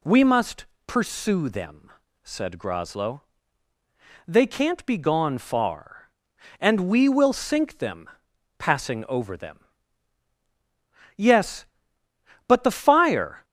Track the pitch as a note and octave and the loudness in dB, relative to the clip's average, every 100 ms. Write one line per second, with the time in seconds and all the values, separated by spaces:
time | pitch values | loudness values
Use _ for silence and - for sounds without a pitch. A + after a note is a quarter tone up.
0 | D3 B3 C4 B3 - - - _ - B3 | 4 4 6 2 0 -12 -20 _ -4 -4
1 | - - - G3 C#3 G2 E2 D2 - - | -4 -6 -2 -2 -2 -6 -10 -16 -20 -20
2 | _ _ - - F#2 F2 G2 F2 F2 G2+ | _ _ -18 -8 -8 -6 -6 -6 -6 -6
3 | G#2 C#3 _ _ _ _ _ _ _ _ | -6 -8 _ _ _ _ _ _ _ _
4 | _ - - F#3+ C4 - D4+ B3+ - A3 | _ -20 0 2 2 0 -2 -2 -4 -2
5 | D3+ D#3+ D#3 B2+ - A#2+ G#2 D2+ - - | 0 0 -2 -4 -4 -2 -2 -4 -16 -20
6 | _ _ _ _ - - G3 A3 F3+ A#3 | _ _ _ _ -20 -2 0 0 0 2
7 | C4+ C4+ C#4 B3+ - D4+ D#4 - A2 E2+ | 2 4 2 0 -4 -2 -2 -4 -8 -8
8 | D#2 - _ _ _ _ - C#3+ - A2+ | -18 -20 _ _ _ _ -2 -2 -2 -8
9 | A2 B2+ G#2+ F2+ D#2+ D2 _ _ _ _ | -4 -6 -6 -12 -14 -18 _ _ _ _
10 | _ _ _ _ _ _ _ _ _ _ | _ _ _ _ _ _ _ _ _ _
11 | - - G#3+ A#3 - - - _ _ _ | -20 0 4 4 2 -12 -20 _ _ _
12 | _ _ _ _ - B3 B3 - - D4+ | _ _ _ _ 2 4 4 2 4 4
13 | E4+ C#3+ D2 - _ | 4 0 -4 -10 _